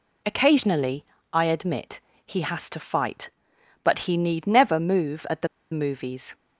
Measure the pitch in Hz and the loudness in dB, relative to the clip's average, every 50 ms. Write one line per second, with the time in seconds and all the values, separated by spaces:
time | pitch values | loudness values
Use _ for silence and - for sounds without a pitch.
0 | _ _ _ _ _ 214 - - 254 285 311 262 - 208 175 151 135 127 131 147 | _ _ _ _ _ -8 -4 2 4 6 6 6 4 2 2 2 0 0 -2 -4
1 | - _ _ _ _ _ - 165 165 165 165 160 - 185 151 117 - _ - - | -8 _ _ _ _ _ 0 0 2 2 0 0 0 -4 -4 -4 -4 _ -14 -14
2 | _ _ _ _ _ - - 190 151 - 175 156 - - - 160 - - - 151 | _ _ _ _ _ -6 -4 -4 -4 -4 -4 -6 -6 -6 -8 -10 -8 -2 -2 0
3 | 131 113 - - - - _ _ _ _ _ _ _ _ _ _ _ - - - | 0 -2 -4 -8 -12 -12 _ _ _ _ _ _ _ _ _ _ _ 0 0 0
4 | - - 180 170 175 170 165 165 - 196 214 247 269 - 160 160 165 175 196 190 | -2 -2 0 0 0 0 -2 -2 0 4 6 6 6 6 2 0 2 2 0 0
5 | 160 143 147 160 - - 160 - - 165 _ _ _ _ 165 156 147 143 139 131 | 0 -2 -6 -8 -6 -6 -4 -4 -4 -6 _ _ _ _ -4 -2 -2 -2 -4 -4
6 | - 127 127 131 - - - _ _ _ _ | -6 -8 -8 -8 -10 -12 -14 _ _ _ _